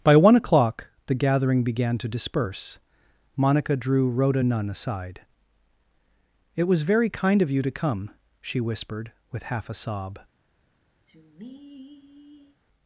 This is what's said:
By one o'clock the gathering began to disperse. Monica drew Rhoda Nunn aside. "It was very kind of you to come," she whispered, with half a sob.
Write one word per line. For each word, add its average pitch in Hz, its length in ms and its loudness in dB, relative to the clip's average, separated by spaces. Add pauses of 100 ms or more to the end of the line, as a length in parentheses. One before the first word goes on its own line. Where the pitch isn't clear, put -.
By 147 120 8
one 190 200 10
o'clock 143 520 2 (180)
the - 80 -2
gathering 131 500 2
began 117 360 -2
to - 80 -8
disperse. 113 720 -6 (580)
Monica 139 380 2
drew 131 340 0
Rhoda 131 340 0
Nunn 117 280 0
aside. 95 540 -8 (1300)
"It 175 140 0
was 170 140 2
very 214 260 2
kind 196 320 2
of 151 100 0
you 135 100 0
to 135 100 -2
come," 107 380 -4 (300)
she - 220 -6
whispered, 113 500 -6 (220)
with - 180 -10
half 120 180 -8
a 117 40 -10
sob. 98 460 -8 (2750)